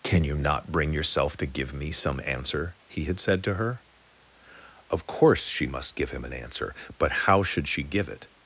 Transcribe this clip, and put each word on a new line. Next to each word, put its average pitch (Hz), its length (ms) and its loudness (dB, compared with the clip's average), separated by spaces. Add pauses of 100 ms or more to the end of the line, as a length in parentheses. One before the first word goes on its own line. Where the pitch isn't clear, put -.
"Can 87 200 4
you 71 120 0
not 73 360 0
bring 76 220 2
yourself 73 440 0
to - 80 -2
give 67 280 -6
me 71 180 -6
some 67 340 2
answer?" 73 500 -2 (120)
he 80 180 -6
had 90 140 -2
said 95 240 2
to 101 120 -2
her. 113 280 -4 (1040)
Of - 180 -2
course - 400 6
she - 200 0
must 65 280 -2
give - 160 -2
him 64 140 -8
an 62 80 -10
answer, - 420 -6 (220)
but 73 140 2
how 98 320 4
should 78 240 0
she - 160 -2
give 80 260 -2
it? - 180 -12 (180)